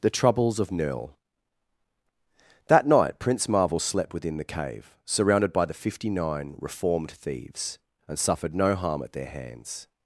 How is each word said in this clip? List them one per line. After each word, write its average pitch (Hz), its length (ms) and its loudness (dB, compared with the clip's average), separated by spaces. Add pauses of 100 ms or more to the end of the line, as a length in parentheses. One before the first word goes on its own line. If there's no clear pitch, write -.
The 107 80 2
Troubles 117 500 2
of 98 120 -2
Nerle 71 400 -4 (1500)
That 147 220 6
night 120 320 6
Prince - 280 0
Marvel 92 300 4
slept - 380 -2
within 82 220 -4
the 76 60 -6
cave, 65 520 -8 (100)
surrounded 101 480 2
by 90 120 4
the 80 100 -8
fifty - 340 -6
nine 76 500 -4
reformed 82 520 -2
thieves, - 640 -10 (300)
and 76 100 -6
suffered 80 380 -2
no 98 180 2
harm 82 300 -2
at 65 100 -12
their 67 140 -8
hands. 60 600 -14 (180)